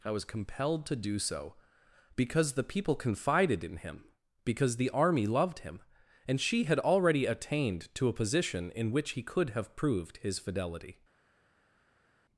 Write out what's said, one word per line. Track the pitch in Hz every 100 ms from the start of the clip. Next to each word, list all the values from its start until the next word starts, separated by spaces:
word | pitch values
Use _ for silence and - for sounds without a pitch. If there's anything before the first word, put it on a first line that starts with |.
I | 107
was | 107
compelled | - 110 101 - 143 160 151
to |
do | 135 104 104
so, | - 78 73 - _ _ _ - _
because | - 123 160 151
the | 135
people | 123 196 196
confided | 135 123 101 - 160 185 95
in | 85 87
him, | 87 73 - _ _ _
because | - 113 135 117
the | 127
army | 131 170 156 104
loved | 123 180 160
him, | 82 87 - _ _ _ -
and | 135
she | - 233
had | 156 147
already | 147 190 175 147
attained | 110 113 - 147 127 87 -
to | - 127
a |
position | 110 110 151 175 90 87
in | 113 113
which | 135 151
he | 131
could | - 190 156
have | 110 -
proved | - 151 101 82 -
his | 104 92
fidelity! | - 95 90 85 - - _ _ _ _ _ _ _ _ _ _ _ _ _